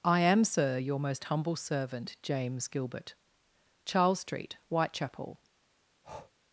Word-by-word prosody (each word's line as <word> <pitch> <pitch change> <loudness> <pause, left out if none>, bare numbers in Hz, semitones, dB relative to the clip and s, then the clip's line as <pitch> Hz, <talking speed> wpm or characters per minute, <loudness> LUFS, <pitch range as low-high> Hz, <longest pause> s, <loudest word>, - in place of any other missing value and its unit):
I 175 0 +5
am, 190 +6 +7
Sir, 140 -12 +2
Your 140 +2 -2
most 140 -2 -3
humble 155 +2 -1
servant, 135 -5 -4
JAMES 130 -3 -2
GILBERT. 130 -3 -6 0.7
Charles 185 0 +4
Street, 185 - -7
Whitechapel. 165 0 -2
145 Hz, 110 wpm, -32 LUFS, 130-175 Hz, 0.7 s, am